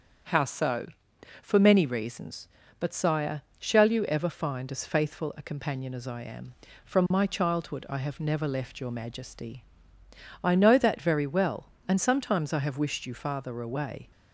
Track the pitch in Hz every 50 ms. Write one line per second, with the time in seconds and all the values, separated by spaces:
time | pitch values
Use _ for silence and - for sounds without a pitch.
0 | _ _ _ _ _ - - 156 139 - - - 160 139 120 117 - - - _
1 | _ _ _ _ - - - - _ - - 202 196 208 208 202 165 127 123 113
2 | 107 117 - - - - - - - _ _ _ _ - _ _ - 170 - -
3 | - 170 156 151 147 156 156 147 _ _ _ _ - - - 220 214 214 226 226
4 | 202 - 151 151 165 170 - - 170 147 135 127 131 131 139 - - - - 156
5 | 156 147 - - 160 147 - - - - 151 139 - 156 135 131 131 131 127 123
6 | 120 131 120 117 117 107 117 120 123 127 - _ - - - - _ - - 190
7 | 180 - 185 190 202 190 - - 185 170 170 170 165 - 156 131 - - 143 135
8 | 131 147 135 - 156 151 156 147 156 143 135 131 123 - - - 135 123 120 117
9 | 113 117 113 - 127 - - - 120 113 113 127 - _ _ - - - - -
10 | - - - - - - - - - 180 175 185 196 214 240 269 - 220 - -
11 | - 170 160 147 147 139 143 185 196 156 110 - - - _ _ _ - 190 190
12 | - 254 262 277 - - 214 170 156 - - 147 135 147 127 139 151 139 - -
13 | - 131 120 - - 147 143 139 127 131 117 120 117 117 123 147 147 120 - -
14 | 120 - - _ _ _